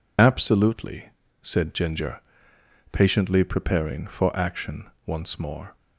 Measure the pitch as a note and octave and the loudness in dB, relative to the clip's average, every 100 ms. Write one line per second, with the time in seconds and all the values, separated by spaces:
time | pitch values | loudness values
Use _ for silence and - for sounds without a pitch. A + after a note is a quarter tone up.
0 | _ - A#2+ - - G2+ G#2+ A2+ - - | _ 6 6 6 2 4 4 0 -10 -12
1 | - _ _ _ - G2 D#2+ - E2+ D#2+ | -16 _ _ _ -4 -2 -2 -2 -4 -2
2 | D2 A#1+ _ _ _ _ _ _ _ - | -6 -8 _ _ _ _ _ _ _ 2
3 | G2 - F#2 F#2+ F2+ - - F2 D#2 D2 | 4 4 2 2 2 -2 -2 -2 -2 -6
4 | - - F#2 - F2 - - D2+ - _ | -10 -2 -2 0 -4 -6 -10 -10 -14 _
5 | - D#2+ E2 - D2+ D2 F2 _ _ | -8 -6 -6 -8 -8 -10 -14 _ _